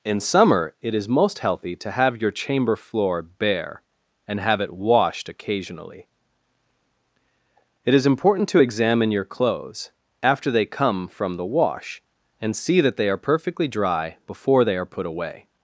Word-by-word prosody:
In 105 Hz, -1 st, -1 dB
summer 100 Hz, -, +4 dB
it 115 Hz, -1 st, -4 dB
is 105 Hz, -2 st, -2 dB
most 195 Hz, -, +2 dB
healthy 90 Hz, -, -3 dB
to -, -, -9 dB
have 130 Hz, -2 st, +1 dB
your 110 Hz, -2 st, 0 dB
chamber 130 Hz, -4 st, -1 dB
floor 100 Hz, -5 st, -3 dB
bare, 95 Hz, +5 st, -3 dB, 0.4 s
and 105 Hz, 0 st, -4 dB
have 105 Hz, +1 st, +1 dB
it 100 Hz, -, -4 dB
washed 110 Hz, +6 st, +2 dB
occasionally. 100 Hz, -4 st, -8 dB, 1.8 s
It 125 Hz, -, +3 dB
is 140 Hz, 0 st, +6 dB
important 190 Hz, +9 st, +3 dB
to -, -, +6 dB
examine 115 Hz, -2 st, +3 dB
your 100 Hz, -2 st, -1 dB
clothes, -, -, -3 dB, 0.3 s
after -, -, +2 dB
they -, -, +3 dB
come 90 Hz, -1 st, -1 dB
from 95 Hz, -4 st, -5 dB
the 90 Hz, 0 st, -6 dB
wash, -, -, -2 dB, 0.4 s
and 110 Hz, -1 st, -3 dB
see 175 Hz, +2 st, +2 dB
that 135 Hz, -7 st, +2 dB
they 100 Hz, -, 0 dB
are 95 Hz, -, 0 dB
perfectly 170 Hz, 0 st, -1 dB
dry 90 Hz, -8 st, -2 dB
before 135 Hz, -2 st, +3 dB
they 95 Hz, -, 0 dB
are 90 Hz, 0 st, -4 dB
put 95 Hz, -, -8 dB
away. 85 Hz, 0 st, -8 dB
110 Hz, 160 wpm, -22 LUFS, 95-130 Hz, 1.8 s, is